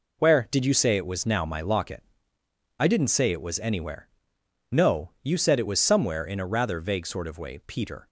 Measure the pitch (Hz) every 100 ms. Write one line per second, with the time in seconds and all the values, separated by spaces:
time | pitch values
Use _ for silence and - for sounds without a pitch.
0 | _ _ 160 151 113 139 131 135 123 101
1 | 87 92 110 104 80 78 87 107 87 -
2 | _ _ _ _ _ _ _ _ 151 226
3 | 131 - 120 85 85 85 110 98 78 -
4 | - _ _ _ _ _ _ 135 175 80
5 | 78 _ 131 175 - 127 101 98 - 208
6 | 110 80 80 98 92 113 120 85 85 98
7 | 80 95 82 78 71 71 - - 104 73
8 | _